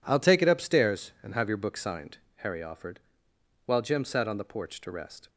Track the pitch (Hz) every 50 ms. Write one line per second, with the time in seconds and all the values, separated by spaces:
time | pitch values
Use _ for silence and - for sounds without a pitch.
0 | - - 135 143 - 180 185 170 180 165 175 170 - - - 151 117 107 101 90
1 | - - _ _ - 104 101 120 113 101 107 101 104 101 - - - 104 87 82
2 | 73 - - - _ _ _ - - 107 90 82 82 80 82 - - 87 90 -
3 | _ _ _ _ _ _ _ _ _ _ _ _ _ - 123 120 113 - 151 143
4 | 127 - - 127 113 110 104 101 98 _ - 113 87 - - - - 90 87 85
5 | 76 - - - - _ _